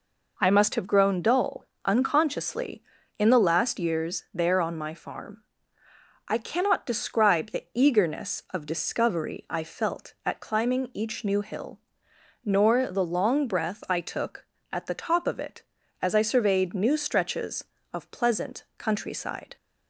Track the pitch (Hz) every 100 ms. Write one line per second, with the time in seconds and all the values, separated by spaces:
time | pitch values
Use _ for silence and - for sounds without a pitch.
0 | _ _ _ _ 190 202 208 - 190 202
1 | 196 185 170 254 - - _ _ - 220
2 | 262 294 320 - - - - - _ _
3 | _ - 208 247 180 170 214 - 170 160
4 | 165 180 _ 165 170 185 170 165 156 160
5 | 151 127 - - _ _ _ _ _ -
6 | _ _ - 233 - 349 392 - - 226
7 | - - 214 170 - - _ 233 285 226
8 | 170 147 190 - _ 175 151 160 - -
9 | 233 170 151 - _ 165 160 - 208 -
10 | - _ 175 - - 220 240 254 262 190
11 | 220 - 202 202 202 - - - _ _
12 | _ _ _ _ 208 196 214 240 262 185
13 | 170 175 202 285 262 185 160 214 - 175
14 | - 139 123 - _ _ _ 185 - -
15 | - 349 202 - - - _ _ _ _
16 | - 214 214 254 208 190 180 185 220 302
17 | - 214 170 - - - - _ _ 170
18 | - - 240 220 - - _ _ - 208
19 | - - - - - - _ _